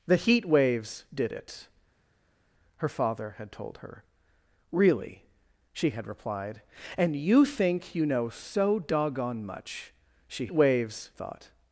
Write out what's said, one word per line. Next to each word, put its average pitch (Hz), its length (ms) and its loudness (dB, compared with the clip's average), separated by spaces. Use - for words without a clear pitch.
The 175 80 6
heat 233 300 2
waves 131 680 2
did 123 180 -2
it, - 360 -14
her 147 120 -4
father 113 480 -4
had 107 140 -14
told - 260 -12
her. - 260 -18
"Really?" 170 540 2
she 156 200 0
had 107 160 -8
replied, 104 540 -8
and 165 180 0
you 214 300 6
think 180 500 -2
you 156 100 2
know 123 220 0
so 202 520 -2
doggone 135 680 -2
much, - 480 -12
she 120 240 -8
waves 131 640 2
thought. - 340 -12